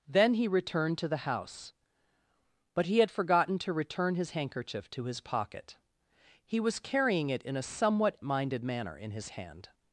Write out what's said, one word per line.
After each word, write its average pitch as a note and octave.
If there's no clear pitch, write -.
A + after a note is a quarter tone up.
Then G#3
he A#3
returned E3+
to E3
the D3+
house, A#2+
but F3
he G3+
had A3
forgotten F3
to F#3
return F3+
his F3
handkerchief B2+
to B2
his A#2+
pocket. -
He A3+
was A3
carrying G#3+
it B2+
in C3+
a C3
somewhat G#3+
minded C3+
manner A#2
in G#2
his G#2
hand. F2